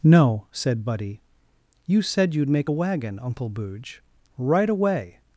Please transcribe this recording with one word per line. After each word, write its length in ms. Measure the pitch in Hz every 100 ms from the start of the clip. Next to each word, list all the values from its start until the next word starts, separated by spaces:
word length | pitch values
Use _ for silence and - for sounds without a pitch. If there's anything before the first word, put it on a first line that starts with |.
"No," 420 | 156 170 135 107 -
said 320 | - 131 113
Buddy. 380 | 110 110 101 104 _ _ _ _ _ _
"You 160 | - 208
said 320 | 196 - 185
you'd 160 | 151 139
make 220 | 147 143
a 40 |
wagon, 460 | 151 180 180 113 98
Uncle 320 | 123 120 117
Booge." 500 | 104 101 101 123 - _ _ _ -
"Right 320 | 127 170 208
away!" 480 | 202 202 175 90 - _